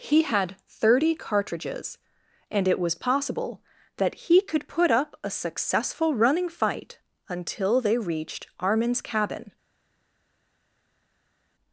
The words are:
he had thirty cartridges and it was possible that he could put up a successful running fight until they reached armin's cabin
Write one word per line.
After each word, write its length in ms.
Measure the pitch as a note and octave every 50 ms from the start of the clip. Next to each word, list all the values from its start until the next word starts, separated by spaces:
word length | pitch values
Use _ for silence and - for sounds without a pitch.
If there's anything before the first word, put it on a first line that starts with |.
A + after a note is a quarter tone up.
| -
he 200 | - D4 D#4 D#4
had 320 | - A#3 G3+ F#3 F3+ F#3+ _ _
thirty 460 | _ - _ - G#3+ A#3+ C4 D4+ E4 D#4+
cartridges 840 | D#4+ - - G#3+ G3+ G3 - F3 E3 - F3+ - - - - - _ _ _ _ _ _ _ _ _ _ _
and 180 | - G#3 F#3
it 120 | F#3 F#3 -
was 160 | F3 E3+ -
possible 640 | - - B3 B3+ C#4 C4+ - E3+ - - G#3+ A3 - _ _ _ _ _ _ _
that 180 | - G3 F#3 -
he 260 | - - - E4+ F#4
could 260 | - - - D#4 -
put 220 | - - - E4+ D#4+
up 260 | A#3+ B3 D4+ - - _ -
a 60 | G3
successful 880 | - - - E3 - - - - - G#3 B3 - - - D#4+ D#4+ C#4+
running 340 | G#3+ A3+ B3 D4 F4+ F4+ E4+
fight 480 | - - A3 G#3 C#3+ G#2 - _ - _ _ _ _ _ _ -
until 520 | F#3 F3+ F3 - - - G3 G3 A3+ B3+
they 180 | A3+ G3+ A3+ B3
reached 480 | G#3+ F3 E3 D#3 D#3+ - - - - - _ -
armin's 400 | - F#3+ A3 A3 A#3 A#3 A#3+ -
cabin 520 | - - - A3 G#3+ - - - - - _ _ _ _ _ _ _ _ _ _ _ _ _ _ _ _ _ _ _ _ _ _ _ _ _ _ _ _ _ _ _ _ _ _ _ _ _ _ _ _ _ _ _ _